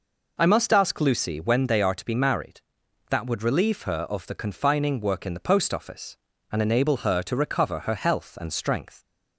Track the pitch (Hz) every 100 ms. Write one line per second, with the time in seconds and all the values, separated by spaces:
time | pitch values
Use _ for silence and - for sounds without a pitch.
0 | _ _ _ - 175 220 - 208 190 -
1 | 147 120 - 76 92 123 127 110 98 92
2 | - 117 135 101 - - _ _ _ _
3 | _ 127 120 113 113 143 220 208 - 80
4 | 82 98 - 98 104 - 143 147 147 131
5 | 101 92 95 87 - 196 - 90 - -
6 | - - _ _ _ 110 107 120 143 135
7 | 107 90 90 123 147 - 151 80 - 110
8 | 170 120 - - 82 - - 110 67 -
9 | _ _ _